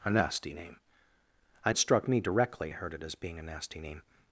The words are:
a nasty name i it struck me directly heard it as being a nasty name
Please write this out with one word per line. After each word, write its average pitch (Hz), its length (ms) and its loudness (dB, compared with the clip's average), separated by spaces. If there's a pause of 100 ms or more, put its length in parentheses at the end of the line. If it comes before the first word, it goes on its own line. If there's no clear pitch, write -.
a 104 40 2
nasty 92 420 2
name 82 280 -14 (840)
i 110 80 4
it 113 80 2
struck - 300 4
me 123 140 4
directly 95 520 0
heard 82 220 -8
it 80 100 -10
as 80 100 -8
being 82 240 -10
a 80 40 -10
nasty 80 380 -10
name 76 220 -10 (300)